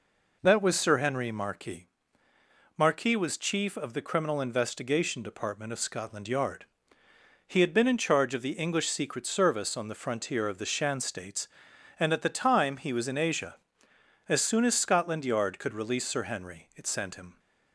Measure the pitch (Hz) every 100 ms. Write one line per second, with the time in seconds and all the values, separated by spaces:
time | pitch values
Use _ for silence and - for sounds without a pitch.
0 | _ _ _ _ 180 214 190 - 170 139
1 | 143 131 120 110 101 95 - 87 90 _
2 | _ _ _ _ _ _ _ - 156 156
3 | 233 233 160 - - 202 202 220 139 131
4 | - 165 156 147 127 123 120 - 127 151
5 | 165 131 104 - 107 101 110 117 - 117
6 | 110 104 101 131 120 87 - _ _ _
7 | _ _ _ _ _ 185 170 175 247 240
8 | - 143 131 127 131 180 165 165 - -
9 | 143 127 - - 185 107 98 127 107 107
10 | - 117 - 127 107 95 107 - 147 135
11 | - - 92 - - - - - - -
12 | 160 156 160 - 262 240 143 139 151 120
13 | 123 135 165 151 90 - _ _ _ _
14 | _ _ - 151 - 226 240 - - 180
15 | 170 160 131 110 98 92 135 107 110 127
16 | - 131 98 107 90 82 _ - - -
17 | 98 95 90 _ _ _ _